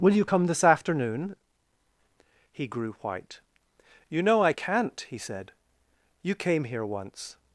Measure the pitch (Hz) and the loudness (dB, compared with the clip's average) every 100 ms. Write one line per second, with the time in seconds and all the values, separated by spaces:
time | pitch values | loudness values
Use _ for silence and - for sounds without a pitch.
0 | 180 208 196 190 180 165 175 156 - 160 | 6 4 4 2 2 4 6 6 2 -2
1 | 117 117 190 - _ _ _ _ _ _ | -2 -4 -8 -12 _ _ _ _ _ _
2 | _ _ _ _ _ - 131 120 113 104 | _ _ _ _ _ -10 -8 -6 -8 -6
3 | 107 92 - - _ _ _ _ _ - | -8 -8 -10 -20 _ _ _ _ _ -20
4 | _ 160 196 226 175 - - 190 170 - | _ -2 2 4 2 0 -2 -2 -2 -8
5 | - 120 - 98 95 _ _ _ _ _ | -14 -12 -10 -12 -12 _ _ _ _ _
6 | _ _ 175 196 180 165 123 123 107 101 | _ _ -6 -4 0 0 -2 -6 -6 -6
7 | 98 - - - _ | -10 -14 -18 -18 _